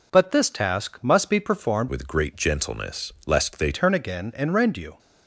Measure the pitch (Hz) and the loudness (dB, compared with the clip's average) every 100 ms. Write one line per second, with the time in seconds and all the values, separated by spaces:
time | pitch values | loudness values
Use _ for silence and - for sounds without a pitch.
0 | _ 185 185 294 - - 98 92 - - | _ 4 4 0 0 -2 -2 -2 -4 -6
1 | 120 185 - 208 202 208 - 107 127 65 | 2 2 4 -2 0 -2 0 -2 -2 -6
2 | 65 78 76 - 80 73 - 55 50 - | -4 -2 -2 -2 -2 -2 -4 -6 -8 -10
3 | - - - 76 - - 73 - 185 185 | -14 -12 0 0 0 -2 -4 0 0 0
4 | 120 90 104 123 147 202 240 101 76 - | -4 -8 -8 -4 -2 2 0 -2 -10 -16
5 | _ _ | _ _